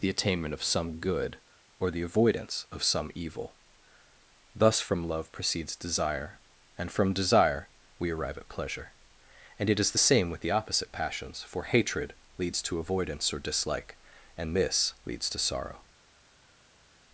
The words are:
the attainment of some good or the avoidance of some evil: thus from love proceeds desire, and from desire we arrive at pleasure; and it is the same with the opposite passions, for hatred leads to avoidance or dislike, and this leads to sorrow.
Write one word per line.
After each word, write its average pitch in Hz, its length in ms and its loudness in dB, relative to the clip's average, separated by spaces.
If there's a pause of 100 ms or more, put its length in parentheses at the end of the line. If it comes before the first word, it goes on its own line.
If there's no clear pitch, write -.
the 95 80 2
attainment 87 440 0
of - 100 -8
some 82 340 -2
good 80 400 -2 (420)
or 95 100 0
the 85 120 -2
avoidance - 720 2
of - 120 -6
some 78 300 0
evil: - 420 -8 (1000)
thus - 260 6
from 87 260 -2
love 80 240 -4
proceeds - 440 -4
desire, 76 640 -4 (360)
and 90 160 -6
from 98 220 4
desire 90 560 4 (300)
we 87 100 0
arrive 76 300 -4
at - 100 -18
pleasure; - 460 -8 (640)
and 104 100 2
it 101 100 4
is 101 120 2
the - 80 0
same 95 340 4
with 80 80 -6
the 82 140 0
opposite - 400 -2
passions, - 500 -6
for - 220 -6
hatred 107 500 2 (220)
leads 87 260 -2
to 85 160 -2
avoidance 85 540 -2
or 73 80 -6
dislike, - 580 -4 (380)
and 82 180 -4
this - 380 2 (120)
leads - 240 -6
to - 80 -6
sorrow. - 480 -4 (1300)